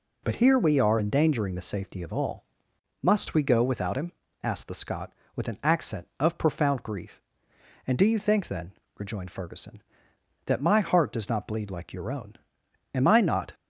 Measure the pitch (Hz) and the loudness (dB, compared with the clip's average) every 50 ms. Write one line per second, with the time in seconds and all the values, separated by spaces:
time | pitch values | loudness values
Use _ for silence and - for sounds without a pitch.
0 | _ _ _ _ _ - 104 - 233 262 269 254 190 156 151 139 113 104 110 113 | _ _ _ _ _ -4 0 4 4 4 4 4 4 4 4 4 4 4 4 2
1 | 104 104 113 139 156 160 143 117 104 95 90 90 - - - 98 95 - - 95 | 2 2 2 4 4 4 2 2 -2 -2 -2 -4 -4 -4 -4 -4 -4 -6 -8 -8
2 | 87 78 101 127 147 107 - - _ _ _ _ _ _ _ _ _ _ _ _ | -8 -4 -4 -4 -4 -4 -6 -8 _ _ _ _ _ _ _ _ _ _ _ _
3 | - 165 208 202 - - - 160 143 135 123 113 123 131 127 - - 90 - 135 | 2 2 2 2 0 0 0 0 4 4 4 4 4 2 0 -2 -2 -2 -2 -2
4 | 165 175 _ _ _ _ _ _ - 120 101 - - - 90 - - - 95 85 | -4 -6 _ _ _ _ _ _ -4 -4 -4 -4 -6 -6 -6 -6 -4 -4 -4 -6
5 | 87 - _ _ _ _ _ - - - 104 - - 151 165 160 - - - 87 | -6 -10 _ _ _ _ _ -6 -4 -4 -6 -2 0 0 0 0 -2 -6 -6 -8
6 | - _ _ _ - 170 - - - 151 - - 151 143 139 127 - - 104 95 | -10 _ _ _ -2 -2 0 2 0 0 2 2 0 0 0 -2 -4 -6 -6 -6
7 | 87 - - _ _ _ _ _ _ _ _ _ _ - - _ _ - 127 127 | -8 -10 -18 _ _ _ _ _ _ _ _ _ _ -20 -20 _ _ -4 2 2
8 | 190 220 226 208 - - 214 214 185 - 98 85 85 95 - _ _ _ _ - | 4 2 2 0 2 2 0 0 0 -4 -6 -6 -6 -8 -14 _ _ _ _ -10
9 | 104 98 113 98 92 90 - - 90 82 - - - - - 110 _ _ _ _ | -8 -6 -6 -6 -6 -6 -6 -8 -8 -8 -8 -10 -10 -10 -12 -20 _ _ _ _
10 | _ _ _ _ _ _ _ _ _ - 127 - 139 170 202 220 - - - 175 | _ _ _ _ _ _ _ _ _ -4 -2 0 2 2 2 2 2 4 2 2
11 | 147 113 - 120 101 - 120 107 - - 107 110 107 101 95 87 82 - - 92 | 2 2 -2 -6 -2 -2 -2 -4 -2 -4 -6 -6 -4 -4 -6 -8 -8 -8 -10 -8
12 | 90 104 135 135 - 98 104 - _ _ _ _ _ _ _ _ _ _ - 131 | -6 -6 -8 -8 -10 -12 -18 -20 _ _ _ _ _ _ _ _ _ _ -2 2
13 | 127 170 208 240 220 151 104 95 87 - - _ _ | 4 6 6 6 4 2 0 0 -2 -6 -16 _ _